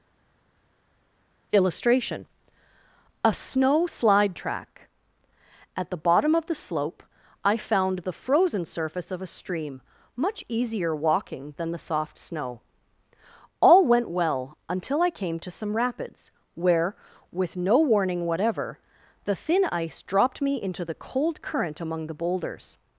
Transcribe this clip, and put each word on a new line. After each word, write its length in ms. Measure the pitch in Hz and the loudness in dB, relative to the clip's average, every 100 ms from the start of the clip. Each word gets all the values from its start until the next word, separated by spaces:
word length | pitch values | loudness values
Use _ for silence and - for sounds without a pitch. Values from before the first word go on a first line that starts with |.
| _ _ _ _ _ _ _ _ _ _ _ _ _ _ _ | _ _ _ _ _ _ _ _ _ _ _ _ _ _ _
Illustration: 720 | 208 185 - 240 254 - 160 - _ _ _ _ _ _ _ _ _ | 4 4 2 2 2 0 -8 -10 _ _ _ _ _ _ _ _ _
A 80 | 220 | 0
SNOW 540 | - - 262 262 302 349 | 2 -2 2 4 4 0
SLIDE 500 | - 220 202 208 175 | 0 4 4 2 -2
TRACK 460 | 165 107 - - - _ _ _ _ _ _ - - - | -6 -6 -8 -20 -20 _ _ _ _ _ _ -20 -12 -8
At 140 | 175 | -6
the 80 | 165 | -2
bottom 380 | 170 175 294 330 | 4 4 4 0
of 100 | 330 | 0
the 80 | |
slope 480 | 320 - 160 147 - - _ _ _ | -4 -2 -2 -4 -6 -20 _ _ _
I 140 | 196 220 | 0 0
found 420 | - 202 190 185 | 0 0 2 -2
the 120 | 185 | -6
frozen 540 | - - 294 370 220 165 | -8 0 2 2 0 -4
surface 440 | - 160 180 - | -4 -4 -4 -6
of 100 | 180 | -6
a 60 | 185 | -6
stream 560 | - - 170 151 131 _ _ _ - | -8 -6 -4 -4 -10 _ _ _ -4
much 280 | 330 440 - | -4 -4 -4
easier 460 | 226 240 220 170 | -2 -2 -2 -2
walking 640 | 156 156 175 - 139 143 143 | 0 2 2 0 -10 -10 -6
than 140 | 165 | -6
the 80 | 165 | -4
soft 400 | - 156 151 - | -2 -2 -4 -8
snow. 420 | - 160 131 120 _ _ _ _ _ _ - - - _ | -8 -4 -6 -8 _ _ _ _ _ _ -20 -20 -20 _
All 240 | 233 370 | 8 8
went 280 | 294 240 240 | 8 2 2
well 460 | 175 165 135 131 - - | -2 0 0 -4 -14 -6
until 320 | 185 - 285 | -4 -2 0
I 80 | 349 | 0
came 300 | 349 185 165 | -2 -4 -4
to 100 | - | -6
some 260 | - 208 | -6 -4
rapids, 600 | 214 247 240 139 - - _ _ | -2 -2 -4 -10 -10 -16 _ _
where, 420 | - 180 165 175 - - - _ | 0 2 4 2 -4 -20 -20 _
with 240 | 175 180 | -4 -4
no 240 | 185 180 254 | -2 2 4
warning 460 | 311 208 185 175 | 4 2 2 -2
whatever, 540 | 170 165 220 170 117 147 _ _ _ _ | -2 0 0 -2 -6 -8 _ _ _ _
the 120 | - | -4
thin 320 | 190 - 370 | -4 0 2
ice 360 | 392 170 165 - | 2 -2 -6 -8
dropped 400 | - 196 254 - | -2 2 2 0
me 180 | 277 277 | -2 -2
into 240 | 190 180 | -4 -6
the 120 | 170 | -6
cold 480 | 156 - 262 320 311 | -8 -6 -2 -2 -4
current 360 | - 285 175 151 | -6 -4 -4 -4
among 280 | 165 160 156 | -6 -4 -6
the 80 | |
boulders. 640 | 151 170 185 156 90 - - _ | -4 -2 -2 -4 -8 -12 -14 _